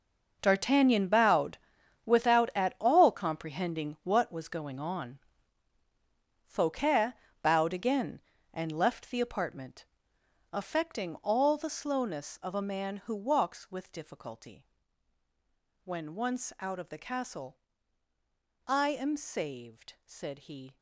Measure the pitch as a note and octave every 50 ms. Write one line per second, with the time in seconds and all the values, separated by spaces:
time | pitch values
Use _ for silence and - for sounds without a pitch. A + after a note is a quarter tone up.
0 | _ _ _ _ _ _ _ _ - G3 F#3+ G3 - - C4+ C#4+ C4+ B3+ A#3+ G#3
1 | G3 F3+ G#3 A3+ A3+ G#3+ F#3 D3+ C#3+ - - - _ _ _ _ _ _ _ _
2 | _ - A#3 A#3 A#3 B3 A#3 A#3 A#3 - - G3+ F#3 F#3 - _ G3+ A#3+ D4 F4+
3 | F4 B3 - - G3 E3 D#3 - - D#3+ D3+ D#3 F#3 E3+ E3 D#3+ D3+ D3+ D3+ _
4 | _ F3+ G3+ A#3 A3+ - F#3 E3 D#3+ - - E3 D3+ C#3+ C3 C3+ D3 E3 F#3 F3+
5 | C3 A#2+ C#3 - _ _ _ _ _ _ _ _ _ _ _ _ _ _ _ _
6 | _ _ _ _ _ _ _ _ _ _ - - F3 D#3+ - - C#4 D4+ D4 A#3
7 | G#3 B3 B3 _ _ _ _ _ - D#3 E3 D#3+ D#3+ E3+ F3+ F3+ F#3 B3 C#4 C#4
8 | G#3 - - C#3 _ _ _ _ _ _ - - E3 E3 D3+ D#3 F3+ A#3+ A#3+ -
9 | - - - A#3+ A#3+ A#3 - G#3 F3 C3+ - C3+ C3 B2+ - - - _ _ _
10 | _ _ _ _ _ _ _ _ _ _ - G3+ F#3+ - - D#4 E4 D#4+ - -
11 | F#3+ E3+ D#3 - - G3+ G#3+ B3 C#4 D4 D4+ D4 - D4+ - - - D4 C#4 C4+
12 | B3 A3 E3 D3 D3 - - - - F3+ F3+ G3+ G3+ G3+ G3 F#3+ G3 G3 G3+ G3
13 | - - A3 G3+ G3 B3 D4+ C#4 F#3+ - - - - _ F#3+ F#3 - - - E3+
14 | D3+ - D3 _ - B2 A2+ _ - B2 G2 - _ _ _ _ _ _ _ _
15 | _ _ _ _ _ _ _ _ _ _ _ _ _ _ _ _ _ F#3 F3+ E3+
16 | D#3 D3+ D#3+ G3+ A#3+ B3 B3+ A#3+ - - - - F#3 F#3+ F#3+ F3+ E3+ _ - D#3
17 | - - B3+ B3+ B3 - - D#3+ C3+ B2+ _ _ _ _ _ _ _ _ _ _
18 | _ _ _ _ _ _ _ _ _ _ _ _ _ - C4 C#4 C#4+ D4 D4+ -
19 | C4 D4 D4+ C#4+ - - - - D#3+ D3 C3+ A#2+ A#2+ A#2 A2+ _ - - - _
20 | _ _ - - - D3+ C#3 D3 - - D3+ C3+ C3 C3 _ _